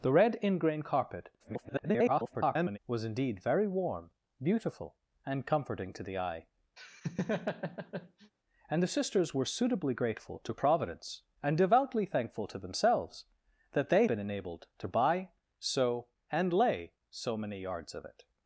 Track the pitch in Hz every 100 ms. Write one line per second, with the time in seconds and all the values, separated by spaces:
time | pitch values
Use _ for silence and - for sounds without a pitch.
0 | 131 147 226 226 202 180 156 151 147 143
1 | - 87 - _ - - - - 151 220
2 | 233 147 240 - 151 143 175 101 - 120
3 | 113 110 135 101 120 160 208 185 175 90
4 | 85 _ _ _ 131 226 165 - 78 _
5 | _ _ - 135 - 151 - 104 92 -
6 | 95 95 90 82 - _ _ - - -
7 | - - 180 208 - - 185 - - -
8 | - _ - _ _ _ - 160 180 294
9 | 269 202 160 135 127 - 247 233 143 117
10 | 120 107 - 90 - 113 139 160 98 80
11 | - - _ _ 143 160 185 240 269 226
12 | 196 143 117 - 101 95 90 - - 196
13 | 82 - - _ _ _ _ 143 139 180
14 | 233 107 101 101 90 85 - _ 101 117
15 | 135 180 185 _ _ _ - - 123 120
16 | - _ _ 156 185 175 233 95 85 _
17 | _ - 127 110 104 101 92 87 76 78
18 | - - _ _